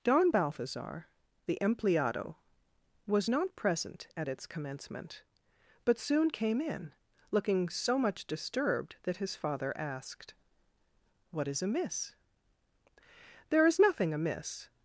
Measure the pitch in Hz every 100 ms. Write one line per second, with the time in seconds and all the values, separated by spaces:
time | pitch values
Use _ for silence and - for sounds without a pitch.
0 | - 285 359 226 151 - 117 - - 160
1 | - _ _ _ - - 202 233 202 160
2 | 127 - - - _ _ _ _ _ _
3 | - 208 208 262 370 - 208 170 - -
4 | - - 156 131 - 160 147 139 - -
5 | 160 - _ _ _ _ _ _ - 233
6 | - 294 320 - 220 226 320 - 156 _
7 | _ _ _ 208 202 190 175 - - 269
8 | 240 - - 156 - 254 269 127 151 -
9 | - 175 190 - 151 139 135 - 151 160
10 | - - - _ _ _ _ _ _ _
11 | _ _ _ 160 143 139 190 277 359 -
12 | - _ _ _ _ _ _ _ _ _
13 | _ - - - _ 311 320 330 403 -
14 | 170 151 160 92 - - - _